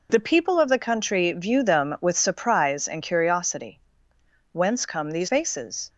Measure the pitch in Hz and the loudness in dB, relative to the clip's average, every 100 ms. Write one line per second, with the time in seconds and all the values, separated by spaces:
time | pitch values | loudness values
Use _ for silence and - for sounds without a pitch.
0 | _ 226 220 330 330 349 285 262 - 233 | _ 0 4 2 4 2 4 2 0 -2
1 | 208 196 175 170 185 262 226 156 143 147 | 0 0 0 -2 0 2 4 2 2 -2
2 | 175 170 196 - 240 202 143 143 - 160 | 0 0 -2 -2 0 2 2 0 -6 -8
3 | - 170 165 175 175 139 117 - _ _ | -2 0 2 0 -2 -8 -12 -18 _ _
4 | _ _ _ _ _ 160 185 247 - 160 | _ _ _ _ _ -2 0 0 -4 -6
5 | 151 160 180 277 330 143 110 - - | -4 -4 0 0 -2 -8 -8 -10 -12